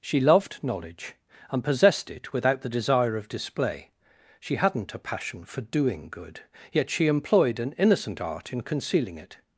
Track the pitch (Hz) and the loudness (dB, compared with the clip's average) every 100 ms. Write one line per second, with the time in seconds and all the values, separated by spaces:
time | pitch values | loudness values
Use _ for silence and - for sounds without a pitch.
0 | - 143 131 180 - - 135 95 85 85 | 0 2 6 4 4 -8 -6 -6 -8 -14
1 | - - _ - - 131 127 135 196 - | -16 -18 _ -20 -4 -4 -2 6 6 4
2 | - - - 123 123 135 123 120 113 127 | -8 -14 -6 0 0 0 -2 -4 2 2
3 | 120 110 107 113 - - 123 73 - _ | 2 -2 -6 -10 -8 -4 -4 -4 -14 _
4 | _ _ _ _ - 131 190 123 98 107 | _ _ _ _ -6 0 0 0 -8 -12
5 | - - - 95 87 - 110 151 135 82 | -8 -8 -8 -12 -10 -10 -4 0 0 -2
6 | 80 90 82 - - - - 156 131 - | -10 -14 -14 -16 -20 -20 -2 0 0 2
7 | 156 147 - 208 135 113 120 156 202 - | 2 2 4 4 4 0 -6 2 4 4
8 | - 92 87 80 - 123 - 147 - 170 | 0 -6 -6 -6 -6 -8 -4 -4 0 0
9 | 104 80 78 - _ | 0 -8 -16 -20 _